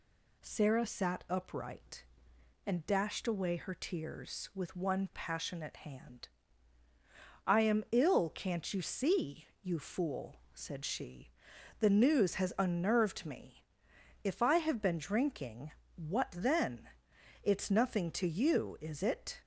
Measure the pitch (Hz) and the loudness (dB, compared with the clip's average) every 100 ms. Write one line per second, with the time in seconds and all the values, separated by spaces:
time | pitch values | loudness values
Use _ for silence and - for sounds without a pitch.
0 | _ _ _ _ - - 208 233 240 - | _ _ _ _ -10 2 4 4 0 -2
1 | 180 180 - 185 - 135 123 - - - | -2 -2 -4 -4 -4 -8 -8 -12 -16 -18
2 | - - - - - _ - 175 - 196 | -18 -20 -20 -20 -20 _ -4 -2 2 0
3 | 208 - - 202 180 175 - - - 170 | 0 -4 -2 -2 0 -2 -4 -8 -6 -4
4 | 156 127 127 - - 190 180 180 185 190 | -4 -8 -10 -10 -10 -6 -6 -2 0 0
5 | 190 - - 165 - 175 156 - 151 131 | -2 -6 -6 -4 -4 -6 -8 -10 -12 -12
6 | 143 123 - _ _ _ _ _ _ _ | -14 -18 -18 _ _ _ _ _ _ _
7 | _ - - - - 214 220 214 - 240 | _ -20 -20 -8 2 4 6 2 4 4
8 | 320 330 165 - 190 170 - - - - | 6 4 2 -4 -4 -2 -2 -4 -4 -2
9 | 277 381 143 143 - _ 185 165 - - | 2 2 0 -8 -20 _ -4 -4 -4 -4
10 | 165 123 123 - - - - 139 - - | -2 -2 -8 -14 -20 -16 -10 -8 -6 -6
11 | 127 127 - _ - - - - 214 202 | -8 -12 -18 _ -20 -20 -20 2 4 6
12 | 262 302 185 - 185 - 185 170 185 240 | 6 6 4 2 -2 0 0 0 2 2
13 | 214 - 156 117 - - _ _ _ - | 2 -2 -10 -10 -14 -20 _ _ _ -20
14 | - - 202 - 240 339 311 240 185 170 | -20 -6 -6 0 2 4 2 0 0 0
15 | - 208 277 - 123 110 147 - _ - | 0 0 0 -2 -10 -8 -12 -14 _ -10
16 | 156 202 - 175 220 330 135 117 - - | -2 -2 -2 0 2 2 0 -4 -14 -20
17 | _ - - - - 202 - 202 254 214 | _ -20 -20 -4 0 0 2 2 4 0
18 | 170 - 175 160 285 294 104 90 160 151 | -2 -2 -2 2 2 2 0 -8 -10 -2
19 | 208 - - - | -2 -2 -8 -12